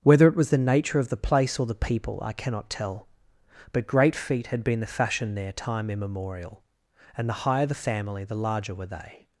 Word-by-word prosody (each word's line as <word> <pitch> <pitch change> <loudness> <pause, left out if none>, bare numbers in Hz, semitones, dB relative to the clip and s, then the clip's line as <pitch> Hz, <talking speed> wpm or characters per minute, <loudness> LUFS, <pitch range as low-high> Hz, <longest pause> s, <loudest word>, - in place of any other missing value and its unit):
Whether 150 +3 +11
it 165 - +4
was 160 -4 +3
the 150 - +5
nature 135 +4 +3
of 135 -4 +1
the - - -2
place 135 -1 +2
or 130 - +1
the 115 - -4
people, 115 +2 -3
I 110 - -5
cannot 105 -2 -6
tell, 95 -1 -6 0.6
but 120 -2 -1
great 140 +5 +5
feet 125 -6 -3
had 120 -2 -3
been 115 0 +1
the 110 - -4
fashion 110 -2 -1
there 95 -1 -6
time 110 +1 -4
immemorial, 95 -3 -8 0.5
and 115 0 -3
the 115 - -4
higher 135 +2 +2
the 145 - -3
family 105 -7 -4
the 105 +3 -8
larger 110 -2 -3
were 95 0 -10
they. 95 -4 -14
115 Hz, 210 wpm, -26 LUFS, 100-130 Hz, 0.6 s, Whether